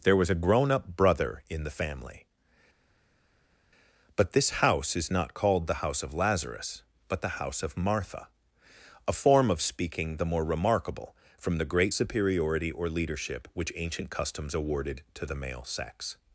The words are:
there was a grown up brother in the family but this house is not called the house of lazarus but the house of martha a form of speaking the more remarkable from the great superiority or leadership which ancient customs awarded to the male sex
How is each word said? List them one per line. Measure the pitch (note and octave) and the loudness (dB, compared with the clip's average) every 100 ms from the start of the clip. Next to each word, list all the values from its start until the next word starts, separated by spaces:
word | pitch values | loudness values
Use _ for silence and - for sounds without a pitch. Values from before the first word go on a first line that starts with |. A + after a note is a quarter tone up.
there | - | 6
was | G2 F2+ | 4 4
a | F2 | 2
grown | F2 A2+ C#3 | 4 4 4
up | C3+ - | 0 -2
brother | F2 F#2+ E2 B1+ G1+ _ | 4 4 6 0 -6 _
in | E2 | -8
the | D2+ - | -6 -6
family | D#2+ C2+ A#1 - _ _ _ _ _ _ _ _ _ _ _ _ _ _ _ _ _ _ _ - | -6 -6 -12 -16 _ _ _ _ _ _ _ _ _ _ _ _ _ _ _ _ _ _ _ 0
but | G2+ | 4
this | C#3 - - | 4 2 2
house | C#3 D2+ D2 F2+ | 2 2 0 -4
is | - | 0
not | F#2 D#2 | -2 -2
called | - G#2 F#2+ E2 | 0 2 2 0
the | E2 | -2
house | D#2 D2 | -2 -4
of | C#2 | -6
lazarus | D2+ G2+ F#2+ B1+ A1+ - - _ _ _ | 0 0 0 -4 -10 -12 -14 _ _ _
but | E2 | -6
the | F#2+ - | -4 -6
house | C#2 - | -6 -6
of | D#2 - | -6 -2
martha | F2+ G#2+ F#2 - - _ _ _ _ - - - - | 0 0 -2 -12 -14 _ _ _ _ -20 -20 -6 -4
a | |
form | G2 C#3+ C#3 B2 | 2 6 8 6
of | E2 | 2
speaking | - - F2 - D#2+ D#2 | -2 -4 -4 -4 -6 -2
the | E2 | 0
more | E2 | 0
remarkable | D#2+ D#2+ G#2 G#2+ - C2+ - _ _ _ | 0 2 2 2 0 -10 -14 _ _ _
from | - E2 | -2 -2
the | D#2 | 0
great | F2 G2 | 2 2
superiority | - A2+ A2+ G2 F#2 D#2 D#2+ D#2+ | 2 -2 2 2 2 0 0 -2
or | D#2 E2+ | -4 -4
leadership | E2 D#2 D2 - B1+ - | -2 -4 -4 -8 -10 -10
which | - E2+ - | -8 -6 -6
ancient | E2+ - - | -6 -6 -8
customs | - D#2 - D2 | -6 -6 -6 -6
awarded | D#2+ D2+ C#2+ C#2+ C2+ - | -4 -2 -4 -4 -8 -14
to | - C#2+ | -12 -8
the | C#2+ | -8
male | C2 B1 | -8 -10
sex | B1 - A1 - - - _ | -10 -10 -10 -12 -14 -14 _